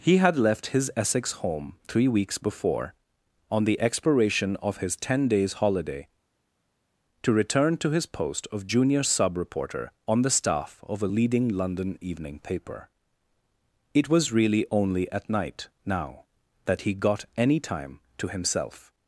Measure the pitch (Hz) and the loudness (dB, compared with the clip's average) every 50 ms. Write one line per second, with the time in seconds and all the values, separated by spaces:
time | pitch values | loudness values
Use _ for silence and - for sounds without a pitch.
0 | - 165 180 185 185 180 170 143 110 107 107 - - - - 131 135 131 - 117 | 6 6 6 6 6 4 4 4 4 4 2 2 -4 -2 -2 -2 -2 0 -2 -2
1 | 104 - - 127 120 - - - - 92 80 76 73 69 - _ _ - - 113 | -2 0 -2 -2 -4 -4 -8 -4 -4 -4 -4 -4 -8 -10 -14 _ _ -2 0 2
2 | 127 135 117 104 98 - - - - 104 - - - 92 71 57 64 - _ _ | 2 4 2 2 0 0 -6 -4 -4 -6 -4 0 0 0 0 0 -4 -8 _ _
3 | _ _ _ _ _ _ _ _ _ _ 107 107 107 107 107 - 117 117 - - | _ _ _ _ _ _ _ _ _ _ -2 0 2 2 2 2 0 -2 -2 0
4 | - 160 147 127 110 104 - - 101 95 98 - - 101 101 - 101 90 - - | 0 2 4 4 4 2 2 0 -2 -2 -4 -4 -4 -6 -4 -4 -6 -6 -6 -6
5 | - - 131 135 143 123 110 101 98 95 - - 107 104 98 90 80 73 69 71 | -4 -2 -2 0 2 2 2 2 2 0 0 0 0 0 2 0 -4 -6 -8 -10
6 | 73 _ _ _ _ _ _ _ _ _ _ _ _ _ _ _ _ _ _ _ | -12 _ _ _ _ _ _ _ _ _ _ _ _ _ _ _ _ _ _ _
7 | _ _ _ _ - - 110 107 104 - - 139 143 160 165 156 - 156 147 170 | _ _ _ _ 0 2 4 4 2 2 2 2 2 2 0 0 -2 -2 0 -2
8 | - - - - 82 71 - - - - - 104 98 95 107 123 131 135 139 143 | -4 -4 -6 -4 -4 -4 -4 -8 -10 -8 -10 -10 -6 0 2 2 4 4 2 0
9 | 135 - - - 101 92 87 90 85 _ - - 69 - - 65 60 - _ _ | 0 -2 2 2 2 0 0 -2 -6 _ -4 -6 -6 -6 -6 -8 -8 -10 _ _
10 | _ - 110 120 123 135 127 - - 98 82 73 78 - - - - - 104 101 | _ 0 0 2 2 2 0 0 0 0 -2 -2 -4 -8 -16 -20 -10 -8 -4 -4
11 | 104 95 98 110 117 120 120 120 127 120 101 92 92 92 92 90 95 95 92 - | -2 0 2 2 2 2 2 0 0 0 0 -2 -2 -2 -4 -4 -4 -6 -6 -8
12 | - 90 85 76 80 73 76 76 - - 95 85 _ - - - - _ _ _ | -8 -8 -8 -8 -10 -12 -12 -14 -8 -6 -6 -6 _ -10 -14 -14 -14 _ _ _
13 | _ _ _ _ _ _ _ _ _ _ _ _ _ _ _ _ _ _ _ 147 | _ _ _ _ _ _ _ _ _ _ _ _ _ _ _ _ _ _ _ 0
14 | 139 135 156 170 156 123 113 113 110 110 107 110 - - - 104 101 95 92 92 | 2 4 2 2 4 4 4 4 4 6 4 2 2 2 2 2 2 2 2 0
15 | 90 - - 101 - - 107 104 87 71 - - - - _ _ _ 98 95 90 | 0 -2 -4 -6 -4 -2 -2 -2 -2 -4 -8 -12 -18 -18 _ _ _ -4 -2 -2
16 | 76 67 - - - _ _ _ _ _ _ _ _ - 92 - - 107 98 98 | -4 -6 -10 -18 -20 _ _ _ _ _ _ _ _ -2 -2 0 0 -4 -2 2
17 | 113 104 104 - - _ _ - 117 135 151 160 - - 95 78 69 69 67 - | 2 2 2 0 -4 _ _ 0 2 2 2 0 -2 -4 -8 -8 -8 -10 -16 -18
18 | _ _ _ - - 90 - 92 87 - - 90 69 55 - - - _ _ _ | _ _ _ -8 -8 -6 -4 -4 -4 -2 -2 -2 -4 -4 -10 -20 -20 _ _ _
19 | _ | _